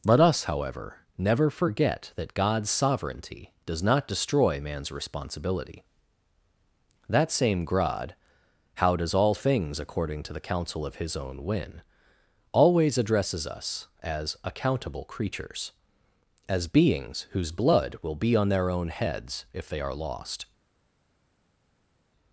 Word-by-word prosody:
Let - - +7
us, - - +7
however, - - -5 0.2
never 115 +11 +3
forget 175 -8 0
that - - -7
God's 105 +2 +1
sovereignty 135 -2 -1
does 85 +1 -4
not 130 +7 +4
destroy 85 -7 +2
man's 75 -1 -7
responsibility. 90 0 -6 1.2
That 155 +1 +3
same 100 -10 +2
Grod 95 +2 0 0.6
how 90 0 +4
does 85 -1 -2
all 105 +2 +5
things 115 - 0
according 75 -3 -4
to - - -10
the - - -7
counsel 90 -1 -4
of - - -8
His 85 -1 -5
own 65 -1 -8
win, - - -5 0.7
always 155 +2 +6
addresses 100 -7 +1
us - - -6
as 75 -1 -4
accountable 130 -1 -3
creatures, - - -6 0.8
as 90 -3 0
beings 85 - +3
whose 90 -5 -2
blood 85 - +3
will 80 - -5
be 115 +9 +3
on 105 -2 +3
their 95 -2 +2
own 90 -1 -2
heads 80 - -5
if - - -9
they 75 - -5
are 70 0 -4
lost. 80 +1 -7
95 Hz, 130 wpm, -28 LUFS, 80-115 Hz, 1.2 s, Let